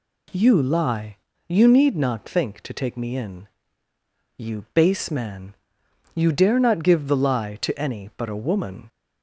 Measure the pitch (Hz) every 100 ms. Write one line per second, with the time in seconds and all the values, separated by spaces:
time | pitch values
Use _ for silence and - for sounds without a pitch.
0 | _ _ _ 180 233 196 131 165 147 110
1 | 107 - _ _ _ 175 240 247 285 185
2 | 131 113 - 180 120 - - 120 127 120
3 | 120 127 107 90 104 _ _ _ _ _
4 | _ _ _ - 113 107 101 - 170 196
5 | - 139 110 98 95 - _ _ _ _
6 | _ - 165 143 190 254 247 185 165 170
7 | 139 139 135 123 107 104 - - 147 110
8 | 101 - 117 107 120 196 107 92 110 _
9 | _ _